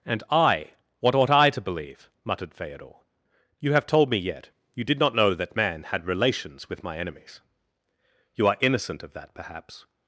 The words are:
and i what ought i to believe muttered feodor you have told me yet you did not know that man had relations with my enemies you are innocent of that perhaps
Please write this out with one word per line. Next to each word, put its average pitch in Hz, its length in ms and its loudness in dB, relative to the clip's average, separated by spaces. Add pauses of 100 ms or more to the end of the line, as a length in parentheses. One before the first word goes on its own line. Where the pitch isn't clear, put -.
and 113 240 -4
i 135 420 2 (280)
what 123 160 2
ought 135 140 4
i 143 220 6
to 127 100 -8
believe 80 480 -8 (140)
muttered 92 300 -6
feodor 71 420 -14 (640)
you 143 140 -2
have 147 120 2
told 151 240 4
me 117 80 0
yet 87 320 -6 (240)
you 123 100 -6
did 139 160 -2
not 143 160 0
know 104 200 4
that 87 220 -6
man 90 300 -2
had 87 200 -6
relations 90 640 -4
with - 140 -10
my 82 160 -8
enemies 85 420 -12 (920)
you 107 120 2
are 101 140 2
innocent 123 420 -2
of 78 100 -18
that - 220 -16
perhaps - 520 -18 (200)